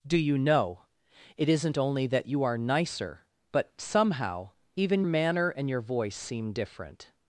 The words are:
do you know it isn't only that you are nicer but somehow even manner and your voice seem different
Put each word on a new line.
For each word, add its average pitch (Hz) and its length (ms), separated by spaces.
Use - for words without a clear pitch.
do 151 120
you 147 200
know 131 440
it 151 120
isn't 156 280
only 135 300
that 123 200
you 139 160
are 120 140
nicer 120 640
but - 280
somehow 123 720
even 190 300
manner 170 440
and 139 200
your 127 120
voice 113 340
seem 113 380
different 95 580